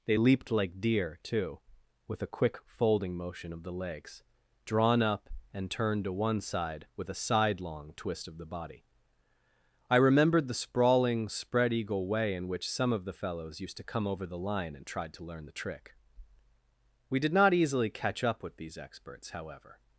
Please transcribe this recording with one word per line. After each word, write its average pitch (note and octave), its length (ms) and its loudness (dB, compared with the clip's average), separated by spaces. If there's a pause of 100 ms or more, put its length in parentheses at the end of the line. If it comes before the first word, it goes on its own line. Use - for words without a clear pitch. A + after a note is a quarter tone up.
They G#2+ 100 4
leaped B2+ 360 4
like F#2+ 300 -2
deer, G2 420 0
too, F#2 360 -4 (480)
with G#2 160 -6
a F#2+ 40 -4
quick - 380 0
folding G2+ 520 0
motion F2 360 -8
of E2 100 -10
the F2+ 100 -8
legs, F2+ 500 -10 (420)
drawn A2+ 380 4
up G#2+ 260 0 (240)
and F#2+ 180 -6
turned G#2+ 340 0
to F#2+ 100 -2
one G#2+ 280 0
side D#2+ 440 -4 (100)
with F#2 140 -6
a F#2 60 -6
sidelong F2 800 -2
twist - 320 -6
of D#2+ 100 -14
the E2 80 -10
body. E2 380 -10 (1040)
I B2 60 6
remembered C#3+ 520 6
the B2 60 -6
sprawling B2 760 2
spread B2 420 0
eagle G2+ 360 -2
way G#2+ 260 0
in F2+ 140 -4
which F2+ 220 -4
some B2 220 0
of F#2+ 140 0
the F#2 80 -6
fellows E2+ 480 -8
used - 160 -10
to G2 60 -12
come G#2+ 220 -4
over G2 200 -2
the F2 120 -10
line F2+ 380 -4
and C#2 100 -16
tried E2 280 -8
to F2 100 -14
learn D#2+ 240 -12
the C#2+ 60 -16
trick. - 440 -10 (1160)
We C3+ 80 2
did D3+ 140 2
not G3 200 6
easily C3+ 380 2
catch - 320 -4
up A#2 200 -2
with F2+ 140 -10
these D#2+ 200 -10
experts, - 520 -16
however. - 500 -14 (200)